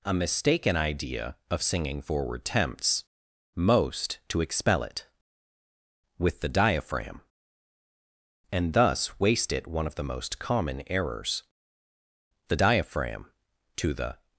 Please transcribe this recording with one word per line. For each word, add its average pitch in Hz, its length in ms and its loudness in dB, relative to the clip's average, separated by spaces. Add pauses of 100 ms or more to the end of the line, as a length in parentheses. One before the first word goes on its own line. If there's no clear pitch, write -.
A 95 120 0
mistaken 95 600 2
idea 67 600 -2 (160)
of 82 100 0
singing 73 400 -2
forward 65 420 -2
tempts - 600 0 (520)
most 90 640 2 (120)
to 85 100 0
expel 82 420 0
it - 260 -10 (1080)
with 85 220 0
the 73 80 -2
diaphragm 76 720 0 (1300)
and 87 220 0
thus 104 480 2
waste 110 320 2
it 67 160 -4
one 80 180 -2
of 76 120 -4
the 76 80 -4
most 64 340 -6
common 76 480 -2
errors. 76 560 -4 (1040)
The 85 80 2
diaphragm, 78 760 0 (500)
to 78 160 0
the 64 320 -6 (140)